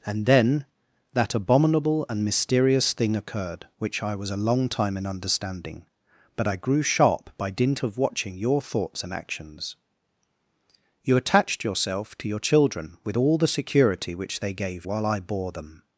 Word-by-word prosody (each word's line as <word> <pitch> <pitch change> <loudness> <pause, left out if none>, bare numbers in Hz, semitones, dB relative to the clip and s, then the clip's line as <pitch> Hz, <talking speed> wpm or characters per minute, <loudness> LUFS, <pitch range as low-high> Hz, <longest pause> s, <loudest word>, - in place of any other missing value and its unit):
"And 105 0 -4
then 135 +2 +5 0.5
that - - +1
abominable 155 - +3
and 105 -2 -2
mysterious 130 +5 +4
thing 110 -2 0
occurred 95 -5 -7
which 110 -1 -4
I 105 -1 -3
was 100 0 -6
a 100 - -4
long 120 +5 +1
time 100 -4 -1
in 95 - -6
understanding 95 -1 -3 0.5
(but 115 - -2
I 100 - 0
grew 130 +11 0
sharp 150 - +3
by 100 -1 -4
dint 130 +6 0
of 120 -2 -4
watching 110 -7 -1
your 125 +9 0
thoughts - - -4
and - - -10
actions): 75 -1 -8 1.3
You 130 -1 +4
attached 195 +9 +3
yourself 100 -1 -1
to - - -7
your 105 0 -4
children 110 - +2
with 105 - -6
all 140 +7 +4
the 160 0 +3
security 130 - +2
which 95 +1 -5
they 100 -1 -4
gave 90 -3 -7
while 105 +4 -4
I 105 -1 0
bore 95 -1 -6
them. 80 -1 -14
105 Hz, 170 wpm, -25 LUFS, 95-130 Hz, 1.3 s, then